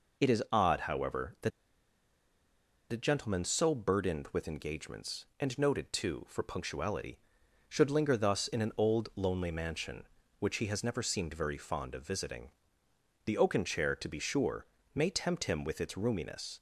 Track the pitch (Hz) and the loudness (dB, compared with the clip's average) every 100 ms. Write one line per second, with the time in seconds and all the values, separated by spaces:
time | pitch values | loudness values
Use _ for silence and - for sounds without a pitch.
0 | _ _ 131 110 - 110 90 73 - 69 | _ _ 4 4 4 4 6 4 0 -2
1 | 67 65 64 - 113 _ _ _ _ _ | 0 -2 -6 -4 -4 _ _ _ _ _
2 | _ _ _ _ _ _ _ _ _ 117 | _ _ _ _ _ _ _ _ _ -2
3 | - 147 113 92 87 - 160 139 98 98 | 0 0 0 -2 0 2 2 2 2 4
4 | 92 78 71 87 - 76 76 78 - 53 | 2 -2 -2 -4 -2 -6 -6 -6 -8 -10
5 | 52 - - _ 139 127 143 113 73 - | -8 -10 -12 _ -2 2 2 2 -2 -4
6 | 98 65 - - - 92 - 71 90 92 | -2 -4 -6 -6 -4 -4 -6 -2 -2 -2
7 | 60 - _ _ _ _ _ - 139 147 | -6 -14 _ _ _ _ _ 2 4 4
8 | 147 117 104 98 - 117 110 - 110 113 | 2 4 4 2 0 0 0 2 4 4
9 | 107 - 92 92 87 80 82 78 - 60 | 0 0 0 2 -2 -2 -4 -4 -8 -10
10 | - _ _ _ 101 - 104 104 120 123 | -16 _ _ _ -2 0 -2 -2 -2 -2
11 | 117 104 82 78 76 73 - 78 65 65 | -2 -2 -2 -2 -2 -2 -4 -4 -4 -10
12 | 71 95 67 62 58 _ _ _ _ _ | -4 -4 -4 -8 -12 _ _ _ _ _
13 | _ _ - 101 95 117 87 - 73 69 | _ _ -2 4 4 4 0 0 0 0
14 | 85 78 - 143 92 55 - _ _ 143 | -6 -6 -2 0 0 -2 -12 _ _ -2
15 | 165 - - 175 - 82 73 - 82 - | 0 0 -2 -2 0 -2 -2 -4 -4 0
16 | 113 101 69 - - - | 0 0 -4 -8 -12 -10